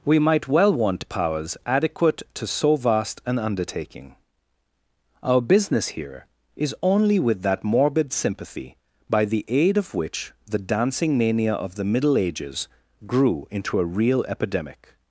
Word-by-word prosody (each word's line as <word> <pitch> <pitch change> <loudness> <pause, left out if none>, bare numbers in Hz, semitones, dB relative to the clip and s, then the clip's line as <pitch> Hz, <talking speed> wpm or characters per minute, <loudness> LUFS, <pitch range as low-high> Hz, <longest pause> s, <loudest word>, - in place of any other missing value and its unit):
We 150 +2 +5
might 155 -1 +3
well 175 +9 +5
want 100 - -1
powers 80 +1 -3
adequate 155 +5 +1
to - - -6
so 150 0 +3
vast 115 -6 0
an 125 0 0
undertaking. 90 - -6 1.1
Our 125 0 +3
business 200 - +3
here 70 -4 -10 0.3
is 150 -1 -3
only 205 +3 +4
with 110 - 0
that 95 -1 0
morbid 140 +6 +2
sympathy 65 0 -4 0.3
by 105 -1 +3
the 105 0 -2
aid 160 - +3
of 200 -3 -1
which 80 - -5
the 105 0 -1
dancing 125 - 0
mania 115 -1 +2
of 95 -3 -6
the 100 - -4
Middle 125 +8 +2
Ages 75 -7 -3 0.4
grew 125 +4 +1
into 100 -2 -2
a 90 - +1
real 115 +9 +1
epidemic. - - -6
120 Hz, 145 wpm, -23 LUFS, 100-150 Hz, 1.1 s, We